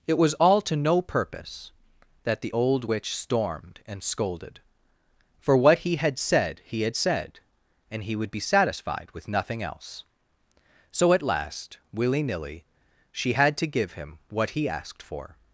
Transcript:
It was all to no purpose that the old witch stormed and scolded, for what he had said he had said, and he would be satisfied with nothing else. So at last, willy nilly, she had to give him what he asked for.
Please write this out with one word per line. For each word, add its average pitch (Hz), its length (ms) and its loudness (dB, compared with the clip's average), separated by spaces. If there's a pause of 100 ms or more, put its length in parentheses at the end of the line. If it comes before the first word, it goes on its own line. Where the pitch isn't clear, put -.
It 160 100 2
was 156 180 4
all 190 260 6
to 165 140 -2
no 151 260 2
purpose - 680 -6 (520)
that 113 180 -2
the - 120 -6
old 123 340 2
witch 110 320 -4
stormed 90 720 -4
and 98 160 -10
scolded, - 560 -4 (760)
for - 180 4
what 143 240 8
he 175 180 -2
had 147 220 -2
said 92 440 0
he 110 180 -4
had 110 140 -2
said, 123 440 -2 (500)
and 110 140 -8
he 107 120 -4
would 107 160 -2
be 107 80 -6
satisfied 110 760 0
with - 140 -12
nothing 104 360 -2
else. - 400 -12 (880)
So 175 220 4
at 180 100 2
last, 76 540 -4 (160)
willy 127 300 0
nilly, 82 420 -6 (460)
she - 220 -2
had 143 280 4
to 165 80 0
give 120 260 0
him 73 260 -12 (100)
what 107 220 0
he 151 180 -2
asked - 340 -8
for. - 340 -10 (160)